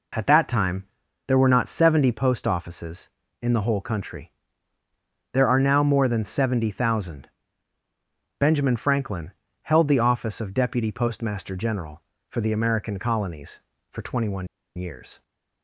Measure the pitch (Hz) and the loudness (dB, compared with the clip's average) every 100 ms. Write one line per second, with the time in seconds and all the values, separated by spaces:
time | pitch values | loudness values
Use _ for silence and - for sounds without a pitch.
0 | _ 117 107 151 151 117 92 92 - _ | _ -4 4 4 4 0 0 -2 -8 _
1 | _ _ - 131 131 127 - - 165 156 | _ _ 0 4 4 4 2 4 4 6
2 | 131 - 131 123 113 87 87 - 85 82 | 2 2 0 0 0 -2 -4 -8 -8 -10
3 | - _ _ _ 120 117 107 104 - 107 | -16 _ _ _ 0 0 0 -2 -2 -6
4 | - 82 71 _ _ _ _ _ _ _ | -4 -12 -14 _ _ _ _ _ _ _
5 | _ _ _ 131 120 131 139 143 147 139 | _ _ _ 0 4 4 4 2 4 2
6 | 131 117 107 - 131 123 110 - 117 110 | 2 0 0 0 0 2 0 -2 -2 -2
7 | 87 73 - _ _ _ _ _ _ _ | -4 -10 -16 _ _ _ _ _ _ _
8 | _ _ _ _ 147 151 139 120 147 139 | _ _ _ _ 2 2 2 0 0 0
9 | 135 92 82 _ _ _ - 160 147 135 | -2 -6 -6 _ _ _ 2 2 4 2
10 | 120 123 117 - 104 98 123 123 110 - | 2 0 -2 -4 -4 -2 0 0 -4 -2
11 | 120 113 113 101 - 92 113 104 78 76 | -4 -2 -4 -4 -6 -4 -4 -4 -8 -14
12 | _ _ _ 123 110 107 113 110 - 98 | _ _ _ -4 -2 0 0 0 -2 -4
13 | 123 113 95 78 71 - _ _ _ - | -2 -2 -2 -6 -12 -14 _ _ _ -10
14 | - 123 107 98 90 _ _ 90 90 64 | -6 -4 -2 -4 -6 _ _ -8 -8 -10
15 | - - _ _ _ _ | -16 -20 _ _ _ _